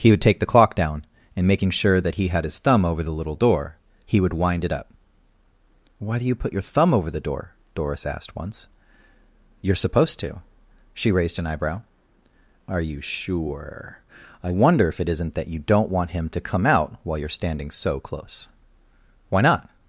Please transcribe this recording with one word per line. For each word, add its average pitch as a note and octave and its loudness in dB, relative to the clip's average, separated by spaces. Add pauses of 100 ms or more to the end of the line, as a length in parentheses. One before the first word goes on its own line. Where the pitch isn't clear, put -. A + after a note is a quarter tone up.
He A#2 8
would G2+ 6
take A2 4
the - -2
clock A2+ 6
down D2+ -2 (300)
and F#2 0
making F#2+ 2
sure F#2 2
that F2 -2
he F#2 0
had E2+ 0
his D#2 -4
thumb A#2 2
over E2 -2
the D#2+ -4
little D2+ -6
door, D#2 0 (300)
he A2 2
would F#2 2
wind F2 0
it E2 -2
up. - -8 (1080)
"Why A2 -4
do A#2 -4
you B2+ 0
put - -4
your F#2+ 0
thumb E3 2
over E2 0
the D#2 -4
door?" D2 -6 (220)
Doris D2 -4
asked D2 -8
once. F2 -12 (920)
"You're F#2 0
supposed - 0
to." E2+ -10 (540)
She - 0
raised F2 0
an E2+ -4
eyebrow. D#2 -4 (840)
"Are F#2 -4
you D#2 -6
sure? D2 -8 (440)
I F2+ -4
wonder A#2 4
if D#2 -4
it E2+ 0
isn't E2 -2
that - -4
you E2 -6
don't G#2 2
want F2 -2
him E2 -4
to - -6
come F#2+ -2
out A2 2
while D#2+ -4
you're D2 -6
standing D2 -6
so C#2+ -4
close." - -12 (800)
"Why F#2+ 2
not?" C#3 2 (180)